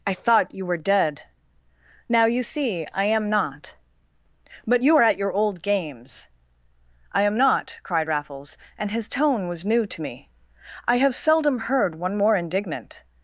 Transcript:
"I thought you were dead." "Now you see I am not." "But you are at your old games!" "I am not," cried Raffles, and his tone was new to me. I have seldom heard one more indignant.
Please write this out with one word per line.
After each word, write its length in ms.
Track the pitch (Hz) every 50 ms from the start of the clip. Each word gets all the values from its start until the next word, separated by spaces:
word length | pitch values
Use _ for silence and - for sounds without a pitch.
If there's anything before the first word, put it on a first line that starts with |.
| _
"I 80 | 202 190
thought 400 | - - 233 233 220 185 - -
you 100 | 190 185
were 120 | 175 175
dead." 440 | 165 156 196 196 202 175 151 147 - - _ _ _ _ _ _ _ _ _ _ _ _ _ - - _ -
"Now 160 | 233 233 226
you 160 | 226 240 247
see 460 | 240 - - 302 294 240 190 170 156 -
I 120 | - 190 196
am 240 | 208 220 220 214 208
not." 460 | 214 208 170 143 135 147 - - - _ _ _ _ _ _ _ _ _ _ _ _ _ _ - - - _
"But 180 | 208 240 240
you 160 | 240 285 330
are 60 | 294
at 140 | 233 226 196
your 160 | 180 202 202
old 300 | 160 202 214 208 190 165
games!" 680 | - 196 208 196 170 151 135 117 123 - - - - _ _ _ _ _ _ _ _ _ _ _ _ _ _ _ _ _
"I 100 | - 196
am 120 | 202 208 208 226
not," 400 | 262 269 196 156 - - - -
cried 240 | _ - 180 160 156
Raffles, 520 | 156 156 147 147 - 143 139 143 - - - - - _
and 140 | - 208 202
his 160 | 208 233 214
tone 400 | - - 254 294 294 262 208 185
was 180 | 175 175 165 170
new 220 | 202 226 240 220
to 140 | 196 - -
me. 280 | 156 135 120 - - _ _ _ _ _ _ _ - - - - -
I 120 | - 247
have 180 | 247 269 277 247
seldom 440 | - - 311 320 320 294 294 262 233
heard 340 | - - 262 269 214 175 160
one 220 | 160 175 185 202
more 180 | 208 202 220 214
indignant. 720 | 180 175 165 170 196 208 196 147 123 101 - - - _ _ _ _